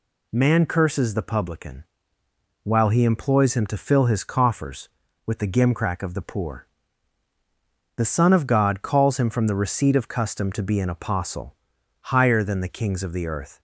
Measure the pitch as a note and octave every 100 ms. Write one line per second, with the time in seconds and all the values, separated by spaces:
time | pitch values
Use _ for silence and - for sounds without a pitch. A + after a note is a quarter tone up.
0 | _ _ _ A#2 C3+ E3 D#3+ E3 D#3 D3
1 | A#2+ G#2 - A2 F2 E2 - C2 - _
2 | _ _ _ _ _ _ G#2 A2+ A2 A#2
3 | A#2+ A2+ - C3+ C3+ B2 G#2 G#2 - C#3
4 | B2 G#2 - - B2 - C#2 C2+ - _
5 | _ _ - A2+ G2+ B2 B2 A#2 G2+ F2+
6 | F#2 F#2 - G#2+ E2 B1+ _ _ _ _
7 | _ _ _ _ _ _ _ _ _ -
8 | A2+ - F3 F#3+ C#3 A2+ G2+ G2+ - C#3+
9 | C#3 C3 A#2+ A#2+ A2 G2 G2+ - C#3 C3+
10 | - - G#2+ - G2 G2+ G2 G#2 F#2 E2+
11 | - G2 E2+ D2 A#1+ _ _ _ _ _
12 | - B2+ B2+ A2+ G2+ F#2+ F#2 - A2 F#2
13 | F#2 F2+ E2 D2+ C#2 -